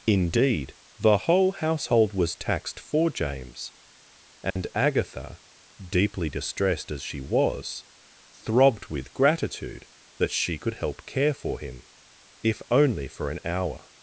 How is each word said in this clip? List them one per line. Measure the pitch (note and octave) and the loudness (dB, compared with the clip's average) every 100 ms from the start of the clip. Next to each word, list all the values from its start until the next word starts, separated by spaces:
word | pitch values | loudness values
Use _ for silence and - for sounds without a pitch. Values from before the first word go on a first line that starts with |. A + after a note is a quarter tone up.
| - | 4
Indeed, | G2 E2+ E2 C3+ F#2 C2 - - - | 4 4 2 2 2 -4 -12 -20 0
the | G#2+ G2+ | 4 4
whole | - F#3 F#3+ | 4 4 4
household | F#3 D#3 D#3+ - A#2 G#2+ | 0 -2 -2 2 4 4
was | G2 F2 | 2 0
taxed | - - F2+ - - | -2 -2 -2 -4 -12
for | - D#3 E3 | -2 0 0
James; | - D2 C#2 B1+ - - - - - - - - _ | 0 -4 -4 -10 -14 -16 -16 -20 -20 -20 -20 -20 _
and | G2 F#2+ F#2 | -6 -4 -4
Agatha, | G#2 C#3 C3 G2 - C2+ - - - - - F2+ | 0 0 0 -2 -8 -12 -14 -20 -20 -20 -18 -2
deeply | F2+ G2+ - E2 | 2 2 0 -4
distressed | D2 - - G2 E2 - | -4 -8 0 0 0 -4
as | C#2+ | -8
she | - C#2+ | -8 -10
was, | C2+ A#2 B2+ B1+ - - - - - - - | -2 0 0 -2 -10 -14 -16 -20 -20 -20 -20
throbbed | - - A2+ C3+ A2+ - | -12 0 4 4 4 -6
with | D2+ B1+ | -6 -6
gratitude | - C#3 E3 G2+ - A#1+ - - - - - | 2 2 2 -4 -6 -10 -10 -18 -20 -20 -2
that | E2 | -2
she | - - D#2+ | 0 -4 -2
could | A#2 | -4
help | G#2+ D#2 - | -2 -4 -4
care | - C3 D3 | -8 -2 0
for | C#3 D#2 C2 | -2 -4 -4
him, | C#2+ B1 - - _ - - - | -8 -12 -18 -20 _ -20 -20 -4
if | A2+ A2 - | -2 -2 0
only | C3 D3 F2 C#2 | 4 4 2 -6
for | - C#2+ | -6 -6
an | D#2 | -4
hour. | E2+ F2+ F2+ B1+ - - | -4 -2 -2 -6 -14 -20